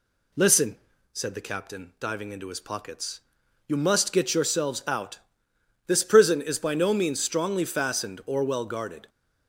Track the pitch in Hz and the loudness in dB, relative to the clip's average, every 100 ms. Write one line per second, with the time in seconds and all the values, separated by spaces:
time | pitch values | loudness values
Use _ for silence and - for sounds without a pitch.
0 | _ _ _ - 190 180 123 - _ _ | _ _ _ 2 4 6 2 -4 _ _
1 | _ - 110 95 - 98 - 95 87 _ | _ -10 -8 -8 -8 -10 -8 -16 -16 _
2 | 117 107 104 101 95 90 - 104 - 80 | -6 -6 -8 -10 -10 -12 -8 -10 -8 -10
3 | - - _ _ _ _ - 147 160 202 | -10 -12 _ _ _ _ -4 0 2 2
4 | - 185 - 165 147 170 143 127 - 123 | 2 0 2 0 0 0 -2 -4 -4 -4
5 | 95 - _ _ _ _ _ _ - 180 | -6 -14 _ _ _ _ _ _ -2 -2
6 | - 220 175 151 143 143 156 151 185 214 | 8 8 8 2 -2 -4 -2 0 0 2
7 | 175 131 - 160 180 196 160 151 135 120 | 0 -2 -4 -2 -2 -2 -2 -2 -2 -2
8 | 107 95 - 135 135 127 113 113 107 80 | -6 -10 -4 -2 0 -2 -4 -6 -8 -12
9 | - _ _ _ | -20 _ _ _